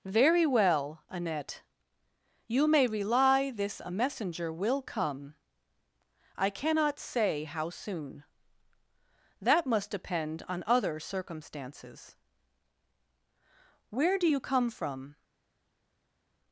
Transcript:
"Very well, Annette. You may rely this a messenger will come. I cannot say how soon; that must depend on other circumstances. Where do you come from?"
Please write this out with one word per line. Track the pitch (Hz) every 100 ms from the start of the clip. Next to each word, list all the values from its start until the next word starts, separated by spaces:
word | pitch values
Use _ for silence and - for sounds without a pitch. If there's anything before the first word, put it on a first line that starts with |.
"Very | 190 208 285 349
well, | 320 247 190 156 143 160 _
Annette. | 175 170 156 143 - _ _ _ _ _ _ _ _ _
You | 240 302
may | 302 254
rely | 214 202 247 269 269 277
this | 226 202 -
a | -
messenger | 185 269 - 196 165 165
will | 160 208 277
come. | 262 226 165 139 143 - _ _ _ _ _ _ _ _ _ -
I | 196
cannot | 202 302 311 294 294
say | - 247 208 151
how | 151 160 160
soon; | - - 180 143 143 - _ _ _ _ _ _ _ _ _ _ _
that | 208 320 277
must | 220 -
depend | 190 - 170 156 160 -
on | 180
other | 185 247 202 156
circumstances. | - 190 - 160 - 147 131 - 123 127 - _ _ _ _ _ _ _ _ _ _ _ _ _ _ _ _ _ _
Where | 220 320 381
do | 339
you | 285
come | - 262 240
from?" | - 156 131 139 147 _ _ _ _ _ _ _ _ _ _ _ _ _